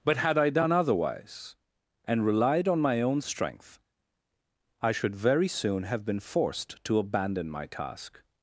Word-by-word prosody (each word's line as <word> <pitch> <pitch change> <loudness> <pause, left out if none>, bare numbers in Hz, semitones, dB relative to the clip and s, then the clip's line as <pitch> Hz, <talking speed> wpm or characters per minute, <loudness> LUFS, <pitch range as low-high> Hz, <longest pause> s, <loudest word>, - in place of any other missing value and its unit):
But 150 +1 +3
had 160 -1 +2
I 150 -1 +5
done 165 +3 +2
otherwise, 175 -2 -1 0.5
and 115 -2 +1
relied 130 - +3
on 170 -4 +3
my 125 -5 +2
own 135 +4 +1
strength, - - -6 1.0
I - - +2
should 100 - -2
very 135 - +3
soon 100 - -1
have 105 +2 -5
been 100 -1 -3
forced - - -3
to 110 - +2
abandon 95 -4 -2
my 75 -1 -8
task. - - -10
120 Hz, 155 wpm, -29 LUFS, 100-155 Hz, 1.0 s, I